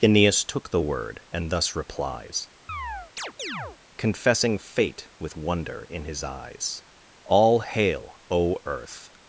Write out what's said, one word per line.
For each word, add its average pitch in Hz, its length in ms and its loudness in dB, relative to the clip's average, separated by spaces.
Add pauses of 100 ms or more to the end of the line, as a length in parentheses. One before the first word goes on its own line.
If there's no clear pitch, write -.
Aeneas 104 400 8
took - 280 -6
the 87 100 2
word, 64 400 -4 (100)
and 85 200 -4
thus 85 240 0
replies, 67 720 -6 (1500)
Confessing 113 600 2
fate - 520 -2 (100)
with 80 160 -8
wonder 78 540 -4
in 82 160 -10
his 76 180 -8
eyes: - 600 -10 (420)
"All 113 340 6
hail, 98 600 0 (100)
O 87 240 4 (100)
earth! 64 460 -8 (180)